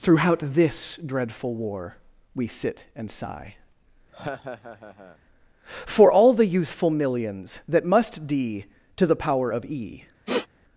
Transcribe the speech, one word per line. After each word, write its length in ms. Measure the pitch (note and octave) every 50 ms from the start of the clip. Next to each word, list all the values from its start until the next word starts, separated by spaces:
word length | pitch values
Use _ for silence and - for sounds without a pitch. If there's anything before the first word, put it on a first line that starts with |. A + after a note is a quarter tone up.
THROUGHOUT 400 | - F#3 E3 D#3 D#3+ F3+ E3+ E3
this 580 | D#3 C#3+ C3+ E3 E3+ D3 - - - - - - E3+
dreadful 480 | C3+ C3 C3 B2 A#2 A#2 - - B2 A#2
war 420 | A2+ A2+ G#2 G2+ F#2+ F2 F2 - - _ - _ _ _ _ _
we 140 | C3 A#2+
sit 380 | G#2+ - - - A#2 - - - _ _
and 160 | - A2+ G#2
sigh, 420 | - - - F2 F2+ D2+ C#2 - - - _ _ _ _ _ _ _ _ _ _ _ - - D3 C#3 C3 - C#3 A#2+ A2 - A#2 A2 G#2 G#2+ G#2 F#2+ G2+ G2 F2+ D#2+ _ _ _ _ _ _ _ _ _ _ - - - -
For 260 | - - - G#3 -
all 220 | D#3+ F#3+ A3+ B3+
the 140 | B3 G3+ A3+
youthful 440 | F#3+ E3 F#3 E3 - - - F#3 E3
millions 720 | D#3 D3+ D3 C3 B2+ A#2+ A2+ G#2+ G2 F#2+ F#2 F2+ - - - -
that 160 | D3+ E3 -
must 420 | F3 F#3+ A#3 A3 - - E3 D#3
d 380 | C#3+ D3 C#3 B2+ A#2 G#2+ G2+ - - _ _ _ _ _
to 100 | - F#3
the 140 | D#3 D#3 -
power 320 | - D3+ C#3 C3 B2+ A#2+
of 160 | G#2+ A#2 A2
e. 420 | C#3 D#3 C3+ A2 F2+ - C3 - _ _ _ _ G#3 A#3+ B3 - _ _ _ _ _ _